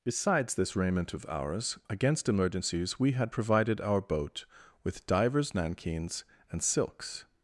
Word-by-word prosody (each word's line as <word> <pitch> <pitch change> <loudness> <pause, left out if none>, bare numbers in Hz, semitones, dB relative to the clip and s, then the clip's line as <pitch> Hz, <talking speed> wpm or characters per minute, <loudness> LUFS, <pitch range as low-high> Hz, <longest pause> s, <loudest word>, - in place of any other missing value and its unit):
Besides 130 - +2
this 95 - 0
raiment 90 -2 0
of - - -9
ours, 95 - -3
against 130 +10 +1
emergencies 95 -2 +1
we 135 +2 +5
had 125 -4 -1
provided 110 -1 +2
our 100 -1 +2
boat 75 -6 -4 0.4
with - - -6
divers 145 +5 +3
nankeens 85 -2 -4 0.3
and - - -6
silks. - - 0
100 Hz, 135 wpm, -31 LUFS, 90-120 Hz, 0.4 s, we